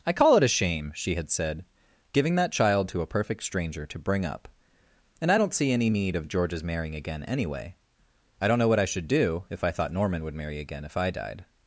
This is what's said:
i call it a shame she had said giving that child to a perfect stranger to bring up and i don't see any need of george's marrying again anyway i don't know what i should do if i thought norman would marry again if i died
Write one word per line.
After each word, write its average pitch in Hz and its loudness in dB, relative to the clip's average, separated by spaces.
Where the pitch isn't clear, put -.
i 175 0
call 294 8
it 185 8
a 127 6
shame 80 0
she 90 -2
had 80 -4
said 80 -4
giving 151 2
that 180 0
child 101 2
to 87 -4
a 80 -2
perfect - -2
stranger 80 -4
to - -12
bring 95 0
up 64 -8
and 165 2
i 202 6
don't 208 0
see 139 0
any 120 2
need 98 0
of 78 -4
george's 85 -2
marrying 82 -4
again 76 -8
anyway 85 -6
i 98 0
don't 117 4
know 117 4
what 110 4
i 98 4
should 87 -6
do 90 2
if 90 -6
i 87 0
thought 76 -4
norman 90 0
would 76 -8
marry 76 -8
again 73 -10
if 78 -12
i 92 0
died 52 -8